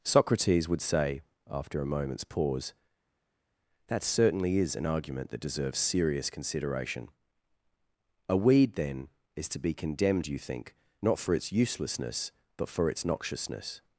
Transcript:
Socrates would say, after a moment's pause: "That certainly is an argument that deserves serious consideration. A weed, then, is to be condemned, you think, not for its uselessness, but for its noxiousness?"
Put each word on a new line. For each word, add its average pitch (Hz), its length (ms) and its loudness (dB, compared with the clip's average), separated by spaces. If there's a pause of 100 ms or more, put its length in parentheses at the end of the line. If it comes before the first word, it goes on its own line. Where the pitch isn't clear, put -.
Socrates 98 640 4
would 85 140 0
say, 71 400 0 (280)
after 71 300 -4
a 71 60 -2
moment's 71 380 -2
pause: 67 500 -2 (1160)
"That 110 160 -4
certainly 95 540 4
is 87 180 2
an 76 100 -2
argument 73 440 -2
that 58 100 -8
deserves 71 400 -4
serious 78 500 0
consideration. 67 800 -6 (1200)
A 95 80 2
weed, 127 380 6
then, 67 340 -6 (260)
is 78 160 -8
to 71 100 -8
be 82 120 0
condemned, 82 560 0
you 71 100 -4
think, - 380 -10 (280)
not 107 160 2
for 90 160 2
its - 160 -4
uselessness, 73 800 -2 (260)
but - 100 -4
for 85 220 0
its - 140 -6
noxiousness?" - 760 -6 (180)